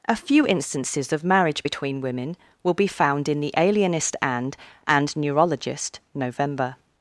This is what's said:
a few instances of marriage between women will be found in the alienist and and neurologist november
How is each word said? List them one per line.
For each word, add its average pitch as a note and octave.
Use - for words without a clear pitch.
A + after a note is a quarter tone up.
a A3+
few C#4+
instances C#3+
of D#3
marriage F3+
between C#3
women C3
will F3+
be G3
found C#3+
in D3
the D3
alienist F3+
and B2+
and D3
neurologist D3
november C3